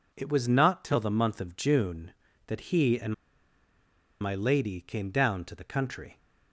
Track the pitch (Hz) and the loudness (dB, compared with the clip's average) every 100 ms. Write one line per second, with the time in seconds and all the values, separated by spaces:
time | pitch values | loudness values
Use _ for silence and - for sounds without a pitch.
0 | _ - 139 147 120 123 165 180 - 131 | _ -10 -2 0 4 6 4 2 0 0
1 | 107 107 113 - 90 87 139 143 95 82 | 2 2 0 -2 -10 -4 2 2 2 -6
2 | 87 _ _ _ - 110 - 175 135 117 | -12 _ _ _ -10 -8 -2 2 4 2
3 | 117 107 _ _ _ _ _ _ _ _ | -2 -6 _ _ _ _ _ _ _ _
4 | _ _ 104 98 110 143 110 90 - 110 | _ _ -4 0 2 2 0 -6 -8 -6
5 | 98 135 131 95 85 - - 139 131 - | -2 0 0 0 -8 -14 -6 -4 -4 -8
6 | - - _ _ _ | -16 -20 _ _ _